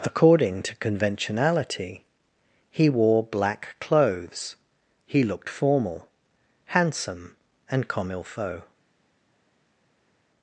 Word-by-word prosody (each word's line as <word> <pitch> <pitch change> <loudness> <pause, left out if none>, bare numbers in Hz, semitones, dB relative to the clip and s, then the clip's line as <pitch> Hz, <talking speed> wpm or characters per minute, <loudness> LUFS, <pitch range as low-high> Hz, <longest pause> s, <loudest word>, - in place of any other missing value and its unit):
According 160 - +5
to 110 - -6
conventionality, 105 - -1 0.7
he 160 -1 +4
wore 110 -5 +4
black 105 -1 -3
clothes, 95 - 0 0.5
he 140 -2 +2
looked 105 - -5
formal, 140 - 0 0.6
handsome 100 - -1 0.3
and 130 -3 -1
comme 95 -3 -4
il 90 -2 -8
faut. - - -8
110 Hz, 85 wpm, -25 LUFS, 95-140 Hz, 0.7 s, According